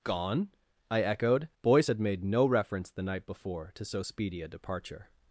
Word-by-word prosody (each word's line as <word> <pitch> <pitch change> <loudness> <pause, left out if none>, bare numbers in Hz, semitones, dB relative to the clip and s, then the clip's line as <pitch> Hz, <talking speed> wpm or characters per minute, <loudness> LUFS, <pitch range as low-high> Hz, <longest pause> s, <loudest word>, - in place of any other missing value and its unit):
"Gone?" 110 - -1 0.4
I 115 -1 +3
echoed. 120 +8 +2
Boyce 140 +6 +7
had 115 -2 +1
made 100 -3 -1
no 115 +7 +4
reference 105 -7 +1
the 95 - -9
night 95 0 -4
before 95 -3 -8
to 105 - -9
so 100 -2 -4
speedy 95 -2 -5
a 80 - -8
departure. - - -9
105 Hz, 180 wpm, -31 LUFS, 95-120 Hz, 0.4 s, Boyce